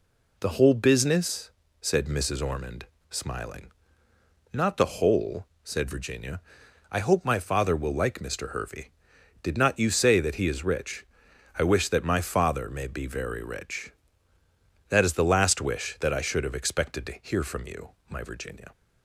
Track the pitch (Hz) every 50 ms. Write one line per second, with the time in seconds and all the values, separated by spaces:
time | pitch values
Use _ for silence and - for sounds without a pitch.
0 | _ _ _ _ _ _ _ _ - 98 90 - 131 139 131 117 110 131 135 127
1 | 131 143 156 180 170 - - - - - _ _ _ _ _ _ - - - 76
2 | 71 73 73 71 69 - 71 67 71 67 67 67 64 62 60 65 - _ _ _
3 | _ _ - - - - 60 62 57 57 - - - - _ _ _ _ _ _
4 | _ _ _ _ _ _ _ _ _ _ - 123 170 202 190 - 92 - - -
5 | 82 92 110 73 53 53 - - - _ _ _ _ - - 78 71 67 71 67
6 | 67 - 62 60 58 65 82 92 _ - - - - - _ _ _ _ - 104
7 | 104 127 190 185 - 127 117 98 - - 95 104 104 95 82 76 76 76 69 73
8 | 98 127 - - - 62 - - - - - 60 52 - - - - - _ _
9 | _ _ _ - - _ _ - - 90 78 117 131 135 - - 113 110 - -
10 | - 123 113 92 78 78 76 - 92 80 69 69 80 95 85 - - - - -
11 | - _ _ _ _ _ _ - _ - _ - 82 87 101 95 90 - - 82
12 | - 85 87 90 87 - - 92 87 82 71 67 60 55 65 69 67 67 67 69
13 | 67 65 64 67 64 60 58 57 57 60 58 - - - - - - - _ _
14 | _ _ _ _ _ _ _ _ _ _ _ _ _ _ _ _ _ _ 98 104
15 | 95 87 80 - 82 85 92 95 98 92 - - 71 69 62 - - - - -
16 | - 76 71 67 - - - 85 71 67 62 - - - - - 78 - - 65
17 | 60 - - - _ - 117 95 78 - - 62 62 - 50 50 - - _ _
18 | _ _ 69 62 57 - 58 58 - - - - - - - _ _ _ _ _